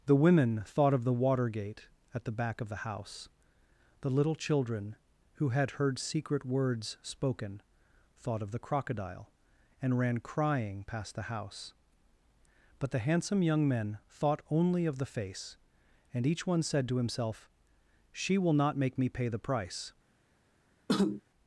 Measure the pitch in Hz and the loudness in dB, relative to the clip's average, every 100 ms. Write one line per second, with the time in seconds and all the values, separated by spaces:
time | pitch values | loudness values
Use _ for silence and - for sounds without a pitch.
0 | - 139 160 175 120 110 - - 139 139 | 6 6 8 8 6 0 -2 2 4 4
1 | 120 123 127 131 120 110 101 107 - _ | 2 2 2 2 0 -2 -8 -10 -20 _
2 | _ 120 - 110 117 110 110 101 113 101 | _ -8 -6 -4 -4 -4 -8 -6 -6 -8
3 | 98 - - _ _ _ _ _ _ _ | -10 -14 -16 _ _ _ _ _ _ _
4 | 139 131 147 156 - 147 117 110 104 113 | 0 2 2 -2 0 0 2 -4 -6 -12
5 | _ _ _ - 147 131 135 - 143 131 | _ _ _ -2 0 2 -2 0 -2 -2
6 | - 160 - 143 127 135 131 117 110 - | -4 -4 -2 -4 0 0 0 -2 -6 -12
7 | - - 139 117 107 101 _ _ _ _ | -14 -4 -4 -2 -8 -10 _ _ _ _
8 | _ _ 127 110 104 117 - 147 - 110 | _ _ -6 -4 -4 -8 -2 -2 -2 -6
9 | 92 92 107 _ _ _ _ _ 131 123 | -6 -10 -16 _ _ _ _ _ 0 2
10 | 123 120 - - 151 139 107 98 98 113 | 2 -2 -4 -2 0 0 -2 -8 -8 -8
11 | 101 - 101 113 98 - - _ _ _ | -8 -8 -8 -8 -8 -12 -16 _ _ _
12 | _ _ _ _ _ _ _ _ 131 131 | _ _ _ _ _ _ _ _ -4 -2
13 | 113 170 - 202 165 156 147 120 104 107 | 2 0 2 2 4 4 4 2 -2 -6
14 | _ - 147 151 - 156 180 180 165 131 | _ -2 0 0 0 2 2 2 0 -2
15 | 135 - 95 98 - - _ _ _ _ | -4 -4 -6 -8 -14 -16 _ _ _ _
16 | _ 123 127 170 - 170 156 151 127 123 | _ -2 0 0 0 0 2 0 0 0
17 | 120 - 113 107 - _ _ _ _ _ | 0 -2 -4 -6 -16 _ _ _ _ _
18 | _ - - 196 175 151 143 139 131 - | _ -8 0 2 4 4 4 2 0 0
19 | 127 - 123 110 - 127 90 - - _ | -2 0 -4 -4 -2 -4 -4 -10 -12 _
20 | _ _ _ _ _ _ _ _ - 202 | _ _ _ _ _ _ _ _ -2 2
21 | 202 208 _ _ | 2 0 _ _